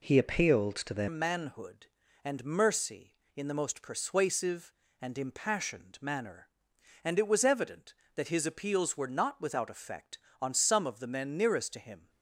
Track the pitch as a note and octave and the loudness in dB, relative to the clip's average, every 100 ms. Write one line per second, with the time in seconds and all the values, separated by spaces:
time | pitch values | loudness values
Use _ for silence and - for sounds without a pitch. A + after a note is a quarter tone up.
0 | - C3+ - - E3+ B2 G#2 - - G2+ | 6 6 6 4 6 6 4 -4 -6 -2
1 | C#3 D#3+ E3 F3 D3 - F#2 F2+ - _ | -2 0 -2 -2 -6 -10 -14 -16 -20 _
2 | _ _ C#3+ C#3 B2+ E3+ A3 - - G2+ | _ _ -8 -6 -4 4 4 4 -6 -10
3 | - _ _ - C#3+ D3 D3 - - A#2 | -18 _ _ -8 -4 -2 -2 -6 -8 -8
4 | - F#3+ F#3+ - F3+ F3 - _ _ _ | 0 2 2 0 -2 -4 -10 _ _ _
5 | B2+ B2+ C3+ - - G#3 - F#2 F#2 - | -8 -4 -6 -6 -4 -2 -4 -10 -18 -10
6 | C#3 C#3+ A2 F2 - _ _ _ _ - | -6 -4 -6 -14 -20 _ _ _ _ -6
7 | E3 F3 G#3+ G#3 B3+ C4 - F2 - - | 0 0 4 4 4 4 -2 -8 -20 -20
8 | _ - D3 E3 D3+ - G3+ G3 E3+ - | _ -6 -2 0 0 -4 0 2 0 -2
9 | C3 C3+ B3 - D3 C3+ A2 G#2+ - E2+ | -2 0 -2 -2 -4 -2 -4 -8 -12 -12
10 | _ - _ _ C3 C3 - G#3+ D3+ A2 | _ -20 _ _ -2 2 4 4 2 -4
11 | A#2+ C3 C#3 D#3 A3+ D#3+ - A#2 A2+ F#2+ | -6 -4 -4 0 2 2 -2 -10 -14 -18
12 | E2+ _ | _ _